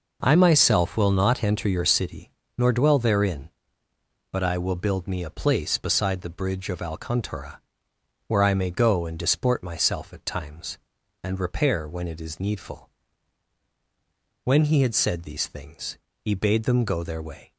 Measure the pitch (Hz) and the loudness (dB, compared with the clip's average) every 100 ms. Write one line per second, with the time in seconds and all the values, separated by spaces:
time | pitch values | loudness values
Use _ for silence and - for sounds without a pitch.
0 | _ _ - 160 180 156 - 98 87 - | _ _ 4 6 6 6 4 4 2 2
1 | 101 98 101 123 104 104 104 90 87 - | 2 4 2 2 0 0 0 0 0 0
2 | 92 - - _ _ - 123 117 147 143 | -2 -6 -16 _ _ 0 0 2 2 2
3 | 113 104 101 73 69 _ _ _ _ _ | 2 2 2 -2 -10 _ _ _ _ _
4 | _ _ _ 95 90 90 90 90 101 95 | _ _ _ -2 0 0 -2 -2 0 -2
5 | 92 92 82 - 147 113 73 - 87 - | -2 -4 -6 -2 0 0 -2 -4 -2 -2
6 | 101 92 90 - 95 95 92 87 82 80 | -2 -2 -6 -4 -4 -2 -4 -6 -6 -8
7 | - 120 - 76 73 - _ _ _ _ | -2 -2 -2 -8 -10 -16 _ _ _ _
8 | _ _ _ 104 101 98 92 87 120 92 | _ _ _ 4 4 4 0 2 2 2
9 | 85 82 85 - 127 123 92 82 - 85 | -2 -4 -4 0 0 0 -4 -4 -2 -4
10 | - - - 90 73 78 - - _ _ | -8 -12 -6 -6 -8 -12 -12 -14 _ _
11 | _ _ 92 95 90 - 147 90 76 87 | _ _ -6 -4 -2 0 0 0 -4 -6
12 | 87 80 80 - 98 104 - - - _ | -6 -6 -8 -4 -4 -4 -6 -14 -14 _
13 | _ _ _ _ _ _ _ _ _ _ | _ _ _ _ _ _ _ _ _ _
14 | _ _ _ _ - 143 151 151 131 - | _ _ _ _ 2 4 4 4 2 2
15 | 107 87 82 73 - 73 73 - - - | 0 -2 -6 -8 -8 -8 -14 -12 -12 -12
16 | _ _ 107 98 104 113 113 123 104 85 | _ _ -4 0 2 2 2 2 2 -2
17 | 85 82 80 71 - | -2 -6 -8 -12 -18